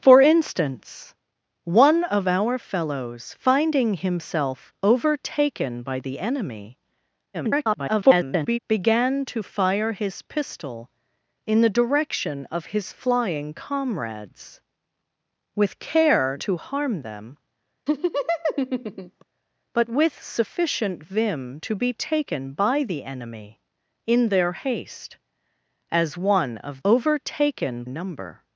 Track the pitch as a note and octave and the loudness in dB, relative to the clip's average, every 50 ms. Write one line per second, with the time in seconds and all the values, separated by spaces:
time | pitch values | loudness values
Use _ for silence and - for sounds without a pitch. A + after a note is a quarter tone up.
0 | - C4 B3+ C4+ C4+ D4+ D#4+ E4 D4+ - - - D#3 C3+ C3 A#2 _ - - - | 10 10 10 10 10 8 6 4 2 0 -2 -2 -2 -2 -2 -8 _ -20 -20 -20
1 | - - _ _ _ _ _ _ _ _ _ _ _ E3+ E3+ G#3+ C4+ D4 D#4+ E4+ | -20 -20 _ _ _ _ _ _ _ _ _ _ _ 2 6 6 8 8 6 2
2 | F4 - G#3 G#3 F#3 F#3 F3+ F#3 G#3 A#3 B3+ B3 - - - F3 E3 D3+ C#3+ C3+ | 0 0 -2 0 0 0 0 0 0 -2 -2 -6 -6 -6 -4 -4 -2 -2 -4 -4
3 | B2+ A#2+ A#2+ A#2+ - - - _ - B3+ C4 C#4 D#4 D#4+ D4 C#4 A#3+ A3 G3+ E3 | -4 -6 -8 -12 -16 -18 -20 _ 2 2 2 4 2 2 2 2 2 2 0 0
4 | - F#3 F3+ E3+ - - - D#3+ C#3+ C3 C3 - - - _ _ - G3+ A#3+ A#3+ | -2 -2 -2 -2 -4 -4 -2 -2 -2 -2 -4 -6 -12 -20 _ _ 2 2 2 4
5 | A#3 D4+ D4+ - - - - - D4 D4 _ - C#3+ B2+ A#2+ A#2+ A#2+ C3+ C3 C3 | 2 0 -2 -2 -6 -8 -2 0 0 0 _ -4 -4 -4 -4 -6 -6 -6 -6 -4
6 | C3 C3+ B2+ B2 D#3+ A3+ C#4 C#4+ G#3 C#3 A2+ G#2+ G2+ G#2+ B2+ _ _ _ _ _ | -4 -6 -6 -6 -4 -4 -4 -4 -4 -6 -8 -10 -12 -14 -18 _ _ _ _ _
7 | _ _ _ _ _ _ - F3 C#3 A#3 - - - A3+ G#3 - C#3 C#3 G#3+ G#3+ | _ _ _ _ _ _ -8 -6 -2 -2 -2 0 0 -2 -2 -2 -2 -2 -2 4
8 | F#3+ C4+ F3+ F3 D#3+ C3+ C#3 E3 D3 F#3+ A#3 A#3 _ - A3+ G3+ F3 A3 A3 A#3 | 6 6 6 6 4 0 0 0 0 0 -2 -4 _ -2 -2 0 2 2 2 2
9 | B3 C4 C4+ C#4 C4+ - - A#3 G3 - - - F#3+ F#3 F#3+ G#3 G#3+ A3+ G#3+ - | 2 0 0 -2 -4 -4 -6 -6 -6 -6 -2 0 2 2 2 0 -2 -4 -4 -4
10 | G#3+ G3 - - - _ - D4+ C#4 - - - - C#3 A#2+ A2+ A#2+ _ _ _ | -4 -6 -6 -8 -18 _ -4 -4 -4 -4 -8 -12 -10 -10 -10 -10 -14 _ _ _
11 | _ _ _ _ _ _ _ _ _ - G#3+ A3+ A#3 A3+ F#3+ A#3+ A#3+ A#3 C#4 D4 | _ _ _ _ _ _ _ _ _ 0 4 4 4 4 4 2 2 2 2 0
12 | D#4 _ - - - E3 C#3+ C#3 C#3 - - E3+ - - - G#3 G3 - - _ | 0 _ -6 -6 -4 -4 -6 -6 -8 -6 -6 -6 -6 -4 -4 -4 -4 -6 -16 _
13 | - B3+ A#3+ B3 A#3+ G#3 D#3+ D3 D3 D3+ D#3 - - - C#4 C#4 C#4 C4 G#3+ D#3 | -2 0 0 0 0 -2 -2 -4 -4 -6 -10 -12 -8 -6 -4 -4 -2 -4 -4 -4
14 | A#2+ A2+ G#2+ G#2+ G#2+ F2 _ - - - - _ _ _ _ _ _ _ _ _ | -4 -6 -6 -8 -10 -14 _ -20 -20 -20 -20 _ _ _ _ _ _ _ _ _
15 | _ _ _ _ _ _ _ _ _ _ _ G#3 G#3 F#3+ - _ - - - D#4+ | _ _ _ _ _ _ _ _ _ _ _ 0 0 0 0 _ -16 0 2 4
16 | D#4+ D#4 B3 D#3 C3 C3 C#3 C#3 - - F#3 E3 - - C#4 C#4+ D4 C#4 A3 D#3+ | 4 4 4 4 2 0 -4 -4 -2 -4 -4 -4 -4 -8 -6 -4 -2 -2 -4 -4
17 | A#2+ A2+ G#2+ G#2 G#2 A#2 C#3+ _ _ _ _ _ _ _ _ _ _ - D4+ D4+ | -6 -8 -10 -10 -12 -14 -18 _ _ _ _ _ _ _ _ _ _ -4 -4 -2
18 | D#4+ F4 F4+ C#5+ C5+ D#5 E5+ D#5+ E5+ D#5 - D4 C4 C4 C4 B3 B3+ G#3+ - - | -2 -2 -2 -2 -2 -2 -4 -2 -2 -4 -2 -2 -4 -2 -4 -6 -6 -10 -12 -12
19 | F3+ F3+ _ _ - _ _ _ _ _ _ _ _ _ _ A#3 A#3 A#3 A3+ C4+ | -16 -18 _ _ -20 _ _ _ _ _ _ _ _ _ _ 0 0 2 2 2
20 | D#4 E4 - - - - - - A3 - - - F4 D4+ - - A3+ G3 F#3 - | 2 2 0 -6 -18 -6 -2 -2 -2 -2 0 -2 -2 -2 0 -2 -2 -4 -4 -6
21 | D#3 _ F#3+ G#3+ A#3 A3 E3+ C3+ B2+ B2 C3 D#3 - - A3 F#3+ B3 B3 A#3 - | -10 _ -2 0 0 0 -2 -4 -6 -8 -10 -12 -6 -6 -4 -2 -2 -4 -4 -6
22 | - - D#4+ D#4 C#4+ - F3 C3 C3+ C3+ C#3 - G3+ A3+ C4+ D4 C#4+ G#3 F3 C#3+ | -6 -2 -2 -2 -2 -2 -4 -4 -4 -8 -2 0 0 0 2 0 -2 -2 -4 -6
23 | F#2+ B2 C3+ B2+ B2 A#2 A#2 A2 G#2 G#2 G#2+ _ _ _ _ _ _ _ _ _ | -6 -8 -10 -8 -10 -10 -10 -12 -14 -16 -20 _ _ _ _ _ _ _ _ _
24 | _ - A#3 B3 A#3+ G#3+ G3 F#3 F3 F3 F3 - - C#4 A#3+ F3 G2+ - - - | _ 0 2 2 4 4 2 2 2 0 -2 -4 -4 -4 -4 -4 -6 -10 -16 -16
25 | - - - _ _ _ _ _ _ _ _ _ _ _ _ _ _ _ - E3+ | -16 -18 -20 _ _ _ _ _ _ _ _ _ _ _ _ _ _ _ 0 0
26 | E3+ D3+ - F3 F#3 G3+ G3+ F#3 D3 B2 A#2 G#2+ - C#3+ C3+ C3+ _ G3+ A3 B3+ | 0 0 -4 -4 0 2 2 2 2 -2 -6 -8 -8 -10 -12 -2 _ 4 4 4
27 | A#3 D4+ D4+ D4 _ - - - D4 D4 - - E3+ C3+ A#2+ A#2+ A#2+ B2 C3 D#3 | 4 0 0 0 _ -10 -2 0 0 0 0 -2 -4 -4 -4 -6 -8 -6 -6 -6
28 | F3+ G3 E3 B2 G2 F2 F#2 - _ _ _ | -6 -6 -6 -8 -10 -10 -12 -16 _ _ _